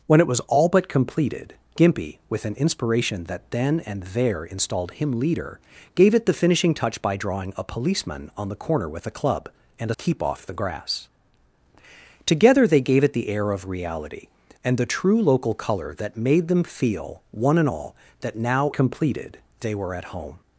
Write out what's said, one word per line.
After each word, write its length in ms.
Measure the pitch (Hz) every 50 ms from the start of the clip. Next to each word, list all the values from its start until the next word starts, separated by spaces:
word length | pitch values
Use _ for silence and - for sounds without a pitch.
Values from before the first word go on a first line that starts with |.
| _
When 120 | - 156 156
it 80 | 170
was 120 | 156 123 117
all 260 | - - - 143 160
but 220 | 175 - 190 180 -
completed, 640 | - 139 127 - - - 151 - - - - - - _ _ _ _
Gimpy, 420 | - 160 175 - 107 82 73 - _ _ _
with 160 | 113 107 -
an 100 | 110 104
inspiration 720 | - 139 165 - - 127 113 113 120 120 - 110 92 85
that 240 | 87 92 - _ _
then 280 | - 120 127 143 156 165
and 220 | - - 101 101 90
there 400 | 90 90 120 127 120 98 78 82
installed 480 | - 95 95 - - 113 92 90 82
him 280 | - - 151 147 123 113
leader, 400 | 127 170 165 - 71 71 - - _ _ - - - _ _
gave 180 | - 185 208 208
it 120 | 226 226
the 80 | - 165
finishing 400 | - - 175 175 - - 175 151
touch 280 | - - 113 - -
by 160 | - 101 101
drawing 360 | 101 - 101 92 98 95 95 -
a 80 | - 95
policeman 680 | - - 113 120 175 196 - - 87 76 69 71 - _
on 120 | - 104 98
the 60 | 101
corner 340 | - - - 160 135 92 76
with 180 | 76 87 -
a 40 | 113
club, 380 | - - - 139 104 - - - _ _ _ _ _ -
and 100 | - 110
a 60 | 113 -
"Keep 240 | - 175 160 -
off 240 | 80 71 71 - -
the 80 | - 90
grass." 540 | 90 107 92 80 73 - - - - - _ _ _ _ _ _ _ _ _ _ _ _ _ _ _ _ - - - - - - _ _
Together 440 | - 170 147 202 240 269 285 247 156
they 120 | 160 143
gave 220 | 127 - 131 135
it 120 | 143 139 -
the 140 | 123 107 104
air 220 | 101 104 104 104
of 180 | 101 95 90 95
reality 600 | 92 90 87 85 82 78 76 71 - - - _ _ _ _ _ - _ -
and 140 | 127 123 117
the 80 | 123
true 360 | - - - - 190 214 233
local 320 | 220 156 131 127 - 117 104
color 400 | - - - 107 92 73 71 80
that 220 | - 107 104 _
made 320 | 113 113 131 147 175 170 160
them 160 | 180 180 170
feel, 580 | - - - 135 120 101 80 73 - - - _ _
one 260 | - - 117 139 156
and 120 | 170 156
all, 280 | 135 85 76 67 - - _ _ _ _ _
that 140 | - 120 104
now 340 | 110 113 120 127 135 143 147 -
completed 640 | - 135 123 - - 170 143 - - - - - - _ _ _ _
they 140 | - 110 107
were 220 | 101 98 90 92
at 180 | 87 82 - -
home. 260 | 90 78 71 78 - _ _ _